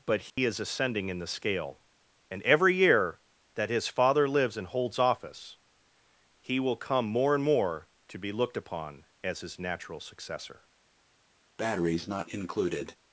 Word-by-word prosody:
But - - +1
he 130 - -1
is 115 - -1
ascending 110 -8 -2
in 90 -1 -5
the 85 - -8
scale, - - -3 0.5
and 95 +1 -8
every 185 +4 +7
year 185 0 +5 0.4
that 105 - -1
his 115 -1 0
father 135 +3 +4
lives 135 -6 +1
and 95 - -6
holds 125 +2 -3
office 125 -2 0 0.9
he 130 0 -1
will 130 -2 0
come 130 -3 0
more 125 +7 +2
and 140 - 0
more 150 +1 +1 0.2
to - - -13
be 100 +2 -6
looked 125 +4 -2
upon 75 -4 -9 0.2
as - - -4
his - - -11
natural - - -7
successor. - - -11
125 Hz, 140 wpm, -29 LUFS, 105-135 Hz, 0.9 s, every